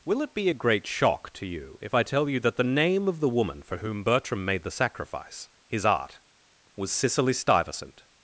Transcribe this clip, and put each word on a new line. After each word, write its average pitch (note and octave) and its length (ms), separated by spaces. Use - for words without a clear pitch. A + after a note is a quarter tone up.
"Will G#3+ 180
it D4+ 120
be G3 160
a E3 60
great A2+ 320
shock - 480
to - 120
you, D#2+ 360
if G#2+ 140
I A#2 100
tell C#3+ 240
you C3+ 120
that A#2+ 160
the B2+ 80
name E3+ 440
of E3 120
the D3 100
woman F#2 320
for - 160
whom G#2 260
Bertram A2+ 400
made F#2+ 200
the F2+ 80
sacrifice - 760
his G#2 200
art, D2 340
was G2 160
Cicely C3 420
Stuyvesant?" D#2+ 720